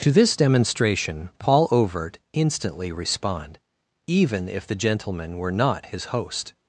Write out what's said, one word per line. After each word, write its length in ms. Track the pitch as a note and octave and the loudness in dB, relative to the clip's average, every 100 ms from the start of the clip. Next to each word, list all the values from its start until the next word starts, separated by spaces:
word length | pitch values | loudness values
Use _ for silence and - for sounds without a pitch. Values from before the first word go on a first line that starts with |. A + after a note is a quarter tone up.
To 100 | D3 | 4
this 240 | D3 A#3 | 4 4
demonstration 920 | - C#3 B2+ A#2 - A2 G2 - D#2 E2+ _ | 4 4 4 2 0 0 0 -4 -8 -12 _
Paul 300 | - C#3 E3 | 2 4 4
Overt 500 | B2 G#2 E2+ D#2+ - _ | 2 2 -2 -8 -12 _
instantly 580 | D3+ D#3 - G2 D#2 F#2 | 0 0 0 -6 -6 -8
respond, 680 | E2+ E2 - G2+ F2 D2+ E2 _ _ _ _ - | -6 -6 -4 -4 -4 -8 -20 _ _ _ _ -2
even 400 | F3+ D#3+ G2+ F#2 | 2 2 0 -4
if 180 | F#2+ - | -8 -6
the 80 | |
gentleman 640 | G2 A2 G#2+ - F2+ D#2+ F2 | -2 0 0 -4 -8 -8 -6
were 160 | F2+ | -4
not 320 | F#2+ C3+ G#2+ - | 0 0 0 -8
his 140 | F#2 - | -12 -6
host. 480 | B2 F2 - - _ | -6 -6 -10 -12 _